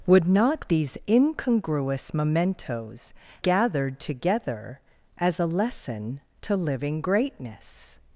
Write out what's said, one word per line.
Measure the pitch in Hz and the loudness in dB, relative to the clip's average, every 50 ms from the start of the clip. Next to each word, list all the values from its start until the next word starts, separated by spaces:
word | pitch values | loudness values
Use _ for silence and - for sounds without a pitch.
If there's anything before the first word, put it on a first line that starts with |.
| - | 6
Would | - 180 190 165 | 6 6 6 6
not | 175 190 196 220 262 320 311 - - | 6 4 4 4 2 2 -2 -2 0
these | 170 160 151 135 - - - - | 0 0 0 -2 -6 -10 -2 4
incongruous | 214 247 269 311 311 - - 254 233 220 - - 156 147 135 135 135 135 - - - | 4 6 6 4 2 -2 0 2 2 2 2 0 -2 0 0 -2 -2 -4 -4 -4 -2
mementos | 151 151 151 156 165 175 190 185 - - - 123 117 113 110 107 110 - - - - - - - - | 0 0 2 2 2 2 0 -2 -4 -6 -6 -6 -6 -6 -10 -14 -16 -16 -18 -20 -20 -20 -20 -16 -2
gathered | - 180 180 190 226 240 165 143 135 135 131 _ | 0 2 4 4 2 2 2 0 0 -2 -4 _
together | - - 139 123 - 175 202 240 - 139 120 107 107 104 139 - _ _ _ _ _ _ _ - | -6 -8 -6 -2 0 0 0 0 -2 -6 -6 -6 -8 -12 -14 -16 _ _ _ _ _ _ _ 0
as | 175 180 170 - | 0 0 2 0
a | 175 | -2
lesson | 165 165 180 214 247 - - - - 113 107 104 113 135 139 _ _ _ _ | 0 2 0 0 -2 -2 -6 -8 -8 -6 -6 -6 -6 -8 -8 _ _ _ _
to | - - 208 | -4 -2 -2
living | 190 175 156 135 123 143 147 151 156 | 0 0 -2 -2 -2 -2 -4 -4 -4
greatness? | 147 180 190 208 262 277 - - 123 117 107 - - - - - - - - - - - - | -2 0 2 2 0 -2 -6 -10 -12 -12 -12 -14 -18 -18 -16 -16 -16 -16 -18 -20 -20 -20 -20